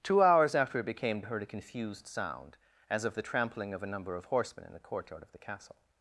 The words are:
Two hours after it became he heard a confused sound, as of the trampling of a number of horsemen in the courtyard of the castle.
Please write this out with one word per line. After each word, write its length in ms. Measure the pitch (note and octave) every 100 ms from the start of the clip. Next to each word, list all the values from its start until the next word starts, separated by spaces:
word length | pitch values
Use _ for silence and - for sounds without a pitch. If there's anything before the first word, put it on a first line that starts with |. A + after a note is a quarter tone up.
Two 200 | - G3
hours 320 | F#3 E3+ D3+
after 240 | D3+ C3 B2+
it 60 |
became 360 | A2 A2+ A#2+ G#2+
he 40 |
heard 200 | G2+ A2+
a 20 | G2+
confused 600 | G#2+ - B2 A2 G2+ -
sound, 500 | - F#2 B1 C2+ - _ _ _
as 140 | G#2+
of 100 | A2
the 80 | G#2+
trampling 540 | - C3 A#2 A2 G2+ F#2+
of 80 |
a 40 | G2
number 280 | G2+ F#2 F2+
of 100 |
horsemen 420 | - B2+ A2 -
in 80 | F2
the 60 | E2+
courtyard 420 | - G2+ - D#2+
of 120 | D#2+
the 60 | -
castle. 360 | - G2+ - - _ _